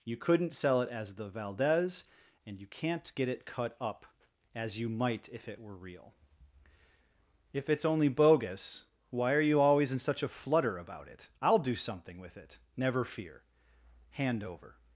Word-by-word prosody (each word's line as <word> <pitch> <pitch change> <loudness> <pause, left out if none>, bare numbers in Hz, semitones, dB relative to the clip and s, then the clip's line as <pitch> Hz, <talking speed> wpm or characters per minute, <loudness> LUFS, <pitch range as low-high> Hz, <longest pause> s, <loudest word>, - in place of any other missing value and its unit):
You 115 0 -7
couldn't 170 +4 +2
sell 130 -5 +3
it 125 - -3
as 110 -4 -9
the 105 0 -10
Valdez, 140 - 0 0.4
and 100 -3 -13
you 100 - -16
can't 165 +8 -5
get 130 -2 -1
it 125 - -6
cut 120 -2 -6
up - - -6 0.5
as 115 -1 -6
you 115 0 -3
might 115 0 -2
if 115 -1 -14
it 105 -1 -11
were 105 -3 -15
real."" 90 -1 -18 1.4
If 140 +2 -5
it's 150 +1 +1
only 155 -2 +4
bogus, 135 -8 +4 0.2
why 125 +2 0
are 150 - +5
you 150 -1 +4
always 145 -1 +6
in 130 - -1
such 145 +2 -2
a - - +1
flutter 155 - 0
about 85 -1 -13
it? - - -20
I'll 225 0 +6
do 125 -5 -2
something 90 -6 -6
with 90 -1 -17
it, - - -18 0.2
never 130 0 +1
fear. 110 -9 -12 0.7
Hand 125 -7 -2
over." 85 - -14
125 Hz, 175 wpm, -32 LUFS, 110-145 Hz, 1.4 s, always